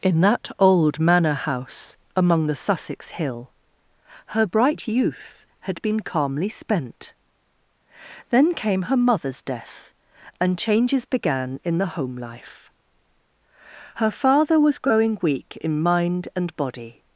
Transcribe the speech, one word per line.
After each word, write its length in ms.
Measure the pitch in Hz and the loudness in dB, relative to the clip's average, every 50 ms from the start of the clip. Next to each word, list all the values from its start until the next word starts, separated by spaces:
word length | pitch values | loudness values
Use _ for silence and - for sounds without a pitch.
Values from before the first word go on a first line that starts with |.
In 200 | - 185 165 160 | 2 2 2 4
that 280 | 175 202 226 - - - - | 4 4 2 0 -4 -12 0
old 420 | - 196 190 190 175 160 151 143 - | 4 4 6 6 6 4 2 2 2
manor 340 | 160 170 175 175 170 156 147 | 2 4 4 4 4 2 0
house 600 | - - 151 135 123 127 - - - - - - _ _ _ _ | -2 -2 -4 -4 -4 -6 -10 -12 -14 -14 -14 -16 _ _ _ _
among 320 | 185 180 175 170 160 156 | 2 2 4 4 2 2
the 80 | 151 147 | -2 -4
Sussex 560 | - - - 190 - - - - _ - - | -4 -2 -4 -4 -4 -4 -12 -12 _ -12 -16
hill 400 | - - 165 135 120 117 131 - _ _ _ _ _ _ _ _ _ _ _ _ - - _ | -8 -6 -6 -6 -6 -8 -12 -16 _ _ _ _ _ _ _ _ _ _ _ _ -20 -20 _
her 180 | - - 220 220 | -6 0 0 0
bright 420 | 175 - 214 233 285 - - - | 2 2 2 2 2 0 -2 -6
youth 580 | - 214 247 254 156 127 - - - - - _ _ _ _ | -2 0 0 0 0 -2 -6 -18 -20 -20 -20 _ _ _ _
had 200 | - - 180 - | -8 -8 -6 -4
been 180 | - 214 214 220 | -2 -2 -2 -2
calmly 500 | 185 - - 165 143 139 135 143 175 214 | -4 -2 -2 -2 0 0 -2 -4 -4 -4
spent. 640 | - - - - 220 170 135 - - _ - - _ _ _ _ _ _ _ _ _ _ _ _ _ _ _ _ _ - - - - - - _ | -6 -10 -4 -2 -2 -2 -2 -6 -12 _ -18 -20 _ _ _ _ _ _ _ _ _ _ _ _ _ _ _ _ _ -20 -20 -20 -20 -20 -6 _
Then 240 | - 247 285 349 339 | 4 4 4 4 2
came 300 | - - 214 190 190 180 | 0 -2 -2 0 0 0
her 140 | 170 269 | 0 0
mother's 440 | 247 247 247 226 190 - 139 131 - | 2 2 2 2 0 -2 -6 -6 -6
death, 520 | _ - 127 117 - - - - - - _ _ _ _ _ - - - _ _ | _ -6 -6 -6 -8 -16 -20 -20 -20 -20 _ _ _ _ _ -20 -20 -20 _ _
and 180 | 185 180 185 | 0 0 0
changes 480 | 180 - - 208 220 240 240 277 262 - | 0 0 0 2 2 2 2 0 -2 0
began 540 | _ - 165 - 170 135 131 131 127 131 139 _ | _ -4 -2 0 -2 -2 -2 -4 -6 -8 -6 _
in 140 | 175 165 | -2 -2
the 200 | 165 190 175 - | 0 -2 -2 -4
home 180 | 175 139 127 123 | -6 -6 -6 -6
life. 560 | 123 123 117 117 120 - - - - _ _ _ _ _ _ _ _ _ _ _ _ _ _ _ _ _ _ _ _ - - - - - - - | -10 -10 -12 -14 -16 -18 -20 -20 -20 _ _ _ _ _ _ _ _ _ _ _ _ _ _ _ _ _ _ _ _ -20 -20 -20 -20 -20 -18 -4
Her 160 | - 226 220 | -2 -2 -2
father 480 | - - - 262 269 294 311 - 320 311 | 0 2 2 4 4 4 4 4 4 4
was 200 | 294 302 277 - | 4 4 2 2
growing 400 | - - 220 220 220 226 220 - | 0 2 2 4 2 2 0 0
weak 360 | - 156 139 131 - _ - | 0 0 0 -2 -4 _ -14
in 240 | - - 160 156 151 | -6 -2 -2 0 2
mind 480 | 160 175 175 175 175 175 180 180 175 - _ | 2 2 2 2 2 0 -2 -4 -6 -6 _
and 200 | 185 180 170 _ | -4 -4 -4 _
body. 480 | - 143 131 - 127 117 117 120 _ _ _ _ | -4 -6 -6 -6 -10 -14 -14 -16 _ _ _ _